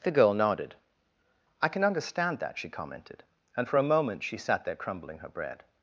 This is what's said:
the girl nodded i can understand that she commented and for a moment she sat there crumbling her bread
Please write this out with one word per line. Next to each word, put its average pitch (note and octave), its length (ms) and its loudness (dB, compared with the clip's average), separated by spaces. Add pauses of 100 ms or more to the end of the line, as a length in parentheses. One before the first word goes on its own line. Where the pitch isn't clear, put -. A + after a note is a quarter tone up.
the F#3 80 2
girl A#2+ 220 8
nodded G2+ 400 2 (880)
i D#3 60 2
can F#3+ 160 0
understand F3 560 -2
that - 180 -8
she - 120 -10
commented - 540 -12 (320)
and B2 140 -4
for - 80 -2
a C#3+ 160 4
moment D3 320 2
she - 140 -8
sat G#2+ 260 -2
there E2+ 140 -4
crumbling D#2+ 420 -8
her F2+ 100 -14
bread C#2+ 360 -10 (180)